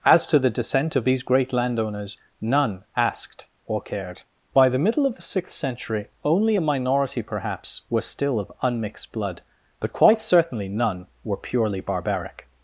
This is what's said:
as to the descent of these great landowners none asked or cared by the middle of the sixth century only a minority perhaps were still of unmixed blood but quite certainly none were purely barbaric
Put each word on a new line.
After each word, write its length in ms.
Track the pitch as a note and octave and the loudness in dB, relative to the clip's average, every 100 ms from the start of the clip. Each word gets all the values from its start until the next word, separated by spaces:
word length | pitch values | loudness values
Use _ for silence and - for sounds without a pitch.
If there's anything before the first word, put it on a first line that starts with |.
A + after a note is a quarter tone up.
as 220 | C3+ D#3+ - | 6 6 6
to 120 | D3 | 2
the 100 | B2+ | 4
descent 460 | A2 A#2 C3+ D#3 | 0 0 0 2
of 80 | C3 | 0
these 180 | A#2 B2+ | 2 -2
great 320 | - C3 B2+ | 2 0 2
landowners 640 | B2 B2 A#2 A2 G#2 G2+ - _ _ | -2 0 -2 -2 -4 -8 -10 _ _
none 440 | A2 C#3 C3 F#2 _ | 0 0 0 -4 _
asked 500 | - A#2+ - - - - _ | -2 -2 -2 -8 -12 -20 _
or 160 | - A2 | -6 -6
cared 420 | - G2+ F#2 F2+ _ _ _ | -4 -6 -6 -10 _ _ _
by 160 | C3+ C3 | 4 4
the 120 | B2+ | 4
middle 260 | F3+ C4 | 0 2
of 80 | C4+ | -2
the 60 | A3+ | -2
sixth 320 | - F#3+ - | -4 -4 -4
century 540 | - C#3 A#2+ - G#2+ G#2 _ | -6 -6 -6 -4 -4 -4 _
only 320 | D3 F3 A3 | 0 2 2
a 60 | G#3 | 0
minority 640 | D#3 C#3+ B2+ C#3 C3+ - | 0 0 0 0 0 -4
perhaps 600 | A2 G#2 G#2+ F#2+ - - _ | -4 -4 -4 -6 -6 -8 _
were 100 | A2+ | 0
still 400 | - - C#3+ A#2 | 0 -2 0 0
of 100 | F#2+ - | -4 -4
unmixed 500 | C3 A#2+ G#2+ - - | -2 -2 -4 -6 -8
blood 300 | A2 G2+ F#2 _ _ _ _ | -4 -4 -4 _ _ _ _
but 140 | G#2+ | -8
quite 260 | - E3 A3 | 4 4 4
certainly 520 | - F3 D#3+ A2+ G2 | 4 4 4 -4 -4
none 360 | G#2 A#2 F2+ F2+ _ | -2 -2 -2 -12 _
were 140 | A2 G2 | -6 -6
purely 460 | - B2 A2 G2 | -2 0 0 -2
barbaric 640 | F#2 F#2 F#2 G2 - - - _ | -2 -2 -2 -4 -6 -14 -20 _